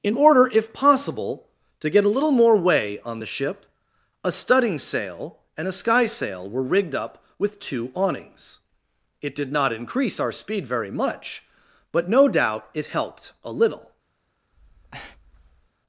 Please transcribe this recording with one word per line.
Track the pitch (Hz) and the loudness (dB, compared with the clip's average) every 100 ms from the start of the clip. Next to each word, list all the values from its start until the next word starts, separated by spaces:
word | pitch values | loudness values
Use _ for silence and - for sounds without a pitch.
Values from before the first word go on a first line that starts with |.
In | 202 240 | -2 6
order | 294 269 254 | 8 8 6
if | 220 220 | 2 0
possible | - 277 - - 123 101 147 _ _ _ _ | 2 4 4 0 -4 -6 -8 _ _ _ _
to | 151 | 2
get | 185 | 2
a | 202 | 4
little | 233 302 | 2 2
more | 254 233 214 | 4 6 4
way | 175 147 104 104 | 4 2 0 -8
on | 120 113 | -8 -10
the | 110 | -8
ship, | - 139 - _ _ _ _ _ _ | -6 -6 -6 _ _ _ _ _ _
a | 185 | -2
studding | - - 254 240 156 | -2 2 2 2 -2
sail | - 131 101 85 147 - _ - | -4 -4 -6 -10 -12 -14 _ -8
and | 175 | -4
a | |
skysail | 180 - 233 233 - 117 92 95 | -2 2 2 2 -2 -4 -6 -6
were | 117 | -6
rigged | 131 190 180 | 0 0 0
up | 127 113 - _ _ | -6 -6 -12 _ _
with | 202 - | -6 -4
two | - 123 117 | -6 -6 -6
awnings; | 175 190 120 92 - - - _ _ _ _ _ _ | -2 -4 -4 -12 -18 -16 -18 _ _ _ _ _ _
it | 147 139 | -8 -6
did | 135 | -4
not | 147 135 | 0 0
increase | 113 120 254 254 - | -2 -4 -2 -2 -2
our | 127 | -2
speed | - - 214 127 | -4 -4 -6 -4
very | 123 101 | -4 -4
much, | 131 262 - - - _ _ _ _ _ | -4 -4 -4 -12 -12 _ _ _ _ _
but | 165 175 | -4 2
no | 240 277 | 4 4
doubt | 165 117 110 - | 4 0 -2 -6
it | 151 147 | -8 -4
helped | 160 107 - - _ | -4 -4 -8 -20 _
a | 117 | -12
little. | 117 214 120 - _ _ _ _ _ _ _ - _ _ - - - _ _ _ _ _ _ | 0 0 0 -16 _ _ _ _ _ _ _ -20 _ _ -18 -18 -20 _ _ _ _ _ _